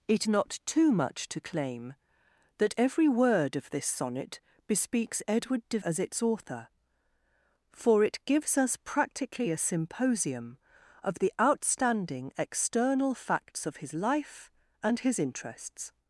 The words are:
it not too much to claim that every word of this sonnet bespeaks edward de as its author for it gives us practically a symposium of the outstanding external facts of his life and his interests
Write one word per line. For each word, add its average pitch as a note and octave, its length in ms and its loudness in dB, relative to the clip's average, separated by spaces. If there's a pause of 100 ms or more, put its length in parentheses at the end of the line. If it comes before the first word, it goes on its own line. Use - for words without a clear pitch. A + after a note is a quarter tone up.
it G#3+ 200 2
not G#3 380 0
too D#4 260 4
much D#3 380 0
to D#3+ 100 -8
claim C3 560 -6 (640)
that G#3 200 2
every C4 300 4
word A3+ 480 4
of - 140 -6
this C#3+ 160 -4
sonnet - 540 -6 (280)
bespeaks - 600 -2
edward A#3 420 0
de A3 140 0
as E3+ 160 -2
its - 220 -4
author E3+ 480 -2 (1000)
for G#3+ 320 4
it - 220 0
gives D4 320 2
us C4 200 2
practically - 760 -2
a D#3 60 -2
symposium D#3+ 1000 -2 (440)
of F#3 160 -2
the - 220 2
outstanding G#3+ 960 0
external C4 800 0
facts - 500 -4
of D3+ 120 -6
his - 160 -12
life A#3+ 580 -4 (320)
and A3+ 160 0
his B3+ 200 0
interests - 760 -8 (160)